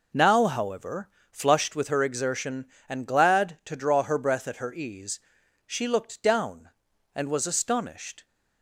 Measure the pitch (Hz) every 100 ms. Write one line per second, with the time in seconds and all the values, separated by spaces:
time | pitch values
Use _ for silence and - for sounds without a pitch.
0 | _ 139 170 226 220 127 101 92 90 160
1 | 202 _ _ - 139 151 - 151 135 143
2 | 135 120 131 127 143 131 131 _ _ 131
3 | 123 135 170 190 196 160 - 143 139 143
4 | 131 151 135 131 - - 123 170 139 98
5 | 98 - _ _ _ _ _ - 240 233
6 | - - 208 226 135 85 85 _ _ _
7 | _ 139 143 147 165 - - 240 135 78
8 | - - _ _ _ _